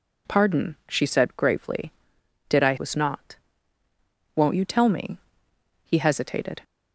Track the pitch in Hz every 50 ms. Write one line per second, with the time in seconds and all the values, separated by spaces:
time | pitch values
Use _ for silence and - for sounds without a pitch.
0 | _ _ _ _ _ - - 202 208 202 175 143 - - 151 _ _ - - -
1 | 151 143 - 139 127 - _ - 151 131 90 - - - - - - 160 _ _
2 | _ _ _ _ _ _ _ _ _ _ - 143 139 135 135 - 147 - - 151
3 | 151 143 139 - _ _ - _ _ _ _ _ _ _ _ _ _ _ _ _
4 | _ _ _ _ _ _ _ 156 151 147 - 180 190 - - 240 240 233 180 -
5 | - - 170 - _ _ _ _ _ _ _ _ _ _ _ _ _ _ - 160
6 | 143 156 143 - - - - - - 50 - - - _ _ _ _ _